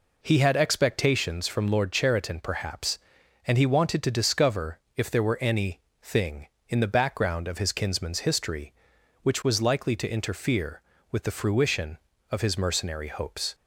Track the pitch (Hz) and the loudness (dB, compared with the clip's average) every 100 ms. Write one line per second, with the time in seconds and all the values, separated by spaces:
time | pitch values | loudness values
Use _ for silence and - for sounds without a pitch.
0 | _ _ - 156 139 139 156 - 131 - | _ _ 2 4 6 4 2 2 2 2
1 | 139 131 - 85 - - 104 107 98 - | 2 2 -2 -4 -4 -2 0 2 0 0
2 | 135 113 - 82 - 87 80 - - - | 2 0 -2 -8 -6 -6 -6 -6 -6 -6
3 | _ _ _ _ - 123 135 139 165 160 | _ _ _ _ 0 2 4 4 2 0
4 | 139 117 - - 143 101 80 - _ - | 0 0 0 2 2 2 -6 -8 _ -6
5 | 113 123 107 117 117 113 98 - _ _ | 0 2 2 0 0 0 -2 -6 _ _
6 | - 117 87 73 73 _ _ 120 107 120 | -2 0 0 -6 -16 _ _ 0 2 2
7 | 135 - 95 85 87 87 98 - 101 92 | 0 0 -2 0 -4 -4 -4 -2 -2 -2
8 | 85 85 - 156 - 78 73 _ _ _ | -4 -4 -2 -2 -4 -8 -10 _ _ _
9 | _ _ 131 - 135 110 113 135 - 117 | _ _ -2 0 0 2 2 2 0 -2
10 | - 110 - 92 - 113 76 76 _ _ | -2 -4 -4 -4 0 0 -2 -10 _ _
11 | _ 110 - - 107 107 139 - 80 78 | _ -4 -4 -2 0 2 2 0 -4 -10
12 | _ _ _ 110 110 92 90 - 87 78 | _ _ _ -2 0 0 0 0 -4 -6
13 | 76 - 78 - - - | -8 -6 -8 -6 -8 -8